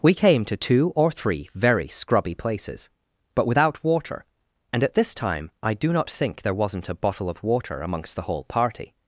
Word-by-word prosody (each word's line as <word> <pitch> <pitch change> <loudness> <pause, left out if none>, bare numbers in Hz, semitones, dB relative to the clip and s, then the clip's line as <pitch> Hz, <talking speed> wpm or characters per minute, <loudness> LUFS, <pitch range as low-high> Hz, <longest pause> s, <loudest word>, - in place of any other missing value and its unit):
We 165 +5 +8
came 170 - +5
to - - -3
two 135 +8 +3
or 155 +2 +4
three 100 - -4
very 120 +4 +3
scrubby 85 - +1
places, 110 +3 -5 0.5
but - - +3
without 145 +7 +3
water, 160 -3 -1 0.5
and 120 +2 +2
at 140 - 0
this 225 +1 +4
time 80 +2 -4
I 110 0 0
do 155 +10 0
not 160 -2 +1
think 140 -4 -4
there 100 - -1
wasn't 95 -2 -3
a 90 - -5
bottle 100 0 -2
of 85 - -9
water 120 +3 -1
amongst 85 -2 -5
the - - -5
whole - - -5
party. 120 -1 -2
120 Hz, 200 wpm, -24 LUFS, 95-155 Hz, 0.5 s, We